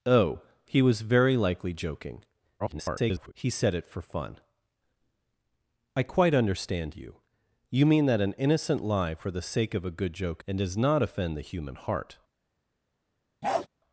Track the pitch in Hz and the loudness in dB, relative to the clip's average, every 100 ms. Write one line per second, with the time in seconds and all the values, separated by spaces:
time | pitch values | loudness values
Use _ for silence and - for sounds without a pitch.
0 | - 123 87 - - _ _ 139 131 107 | 6 6 4 -2 -12 _ _ 4 4 4
1 | 110 123 131 127 95 90 92 85 82 71 | 4 4 4 4 2 0 -4 -6 -6 -8
2 | 71 60 _ _ _ _ 104 78 - - | -10 -14 _ _ _ _ -8 -6 -6 -2
3 | 117 90 - - 127 - 110 87 - - | 0 -2 -6 -6 -4 2 2 0 -6 -12
4 | - 82 60 - _ _ _ _ _ _ | -8 -8 -8 -12 _ _ _ _ _ _
5 | _ _ _ _ _ _ _ _ _ 135 | _ _ _ _ _ _ _ _ _ -4
6 | 127 - 175 143 110 92 - 90 78 78 | -2 2 4 4 2 -2 -4 -4 -4 -10
7 | 62 - _ _ _ _ _ 127 147 156 | -16 -20 _ _ _ _ _ 2 4 6
8 | 143 110 98 98 139 156 - 139 107 104 | 4 2 0 0 0 0 0 -2 0 -2
9 | 85 80 98 87 - 123 113 104 90 82 | -2 -4 -6 -6 -4 -4 -2 -4 -6 -4
10 | 95 80 90 82 - 98 95 98 135 151 | -6 -4 -6 -6 -6 -4 -2 0 0 2
11 | 107 - 87 76 - 90 71 64 - 92 | 0 -2 -4 -4 -8 -8 -8 -10 -6 -6
12 | - - _ _ _ _ _ _ _ _ | -6 -20 _ _ _ _ _ _ _ _
13 | _ _ _ _ - - - _ _ | _ _ _ _ -2 -2 -4 _ _